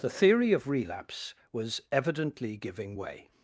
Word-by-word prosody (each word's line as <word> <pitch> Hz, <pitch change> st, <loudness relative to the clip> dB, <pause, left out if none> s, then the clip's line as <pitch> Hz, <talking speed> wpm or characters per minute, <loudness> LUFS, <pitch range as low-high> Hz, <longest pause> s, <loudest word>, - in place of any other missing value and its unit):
The -, -, 0 dB
theory 220 Hz, +4 st, +6 dB
of 135 Hz, -8 st, +3 dB
relapse 135 Hz, -4 st, -4 dB, 0.2 s
was 115 Hz, -1 st, -3 dB
evidently 140 Hz, -6 st, 0 dB
giving 100 Hz, -1 st, -9 dB
way. 95 Hz, -, -10 dB
135 Hz, 140 wpm, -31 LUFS, 110-160 Hz, 0.2 s, theory